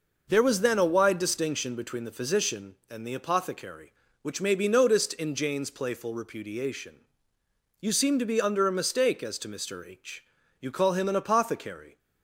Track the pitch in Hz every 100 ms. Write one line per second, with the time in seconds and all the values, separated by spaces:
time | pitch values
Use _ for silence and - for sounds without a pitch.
0 | _ _ _ 196 254 196 233 220 175 180
1 | 196 180 175 - 160 143 131 120 117 123
2 | 117 - 127 208 - 107 98 98 _ 113
3 | 117 127 160 180 175 120 98 78 78 _
4 | _ _ 151 143 196 190 208 233 247 208
5 | - - 156 135 147 139 139 - 131 113
6 | 117 117 110 113 104 110 135 - 90 76
7 | _ _ _ _ _ _ _ _ 208 -
8 | 277 277 226 226 208 202 196 185 170 254
9 | 254 - 117 - 107 101 - 92 87 92
10 | - - _ _ _ _ 131 127 190 185
11 | 190 196 190 220 226 139 107 82 73 _
12 | _ _